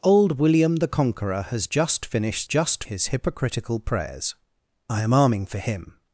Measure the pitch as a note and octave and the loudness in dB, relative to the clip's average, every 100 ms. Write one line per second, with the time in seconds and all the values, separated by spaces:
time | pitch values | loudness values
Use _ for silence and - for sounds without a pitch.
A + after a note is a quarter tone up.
0 | F#3+ G3+ G3+ C3+ D#3 D#3+ D#3+ E3 E3 - | 6 6 4 4 4 4 4 2 0 2
1 | C3 - G2+ F#2+ F#2 A#2 - C#3+ E3+ - | 0 0 -2 -2 -4 -6 -2 -2 0 -4
2 | - A#2 A2 - - C#3+ E3 - - G2 | -4 -4 -2 -4 -2 -2 -2 -6 -8 -6
3 | - C3 - - B2+ - - A2+ - G#2 | -4 -2 -4 -4 -4 -4 -4 -6 -2 -4
4 | C#2+ C2+ - - _ _ _ _ - G#2+ | -4 -8 -10 -12 _ _ _ _ -6 -2
5 | A2 C3 C#3 G#2 G2 G2+ - G2 - _ | 2 4 4 2 -4 -6 -6 -6 -10 _
6 | _ | _